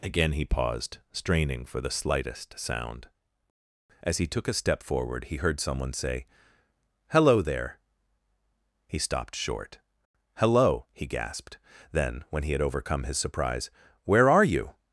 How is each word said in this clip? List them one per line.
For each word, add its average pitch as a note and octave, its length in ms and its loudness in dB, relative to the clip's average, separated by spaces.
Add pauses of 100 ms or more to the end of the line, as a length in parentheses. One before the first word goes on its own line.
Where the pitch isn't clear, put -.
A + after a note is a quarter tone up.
Again E2+ 300 0
he D2 140 -2
paused, A#1+ 520 -2 (140)
straining C#2+ 540 0
for - 140 -6
the C2 120 -4
slightest - 680 -4
sound. A#1 480 -6 (960)
As E2+ 160 0
he E2+ 80 2
took - 200 -4
a A#2 60 -2
step - 300 0
forward B1 420 -2
he E2+ 120 -8
heard D#2 220 0
someone C2 340 -4
say: B1+ 340 -6 (800)
"Hello, C#3+ 320 8
there!" C2 400 -4 (1040)
He - 120 -6
stopped - 360 -4
short. - 440 -8 (580)
"Hello," A2+ 560 4
he - 120 -8
gasped; - 540 -8 (320)
then, C2 400 -2
when D2+ 140 -2
he D2+ 80 -2
had C#2 80 0
overcome C#2 420 -2
his C2+ 160 -4
surprise, B1 520 -4 (340)
"Where A#2+ 260 6
are G3 140 6
you?" D#2 300 -2 (180)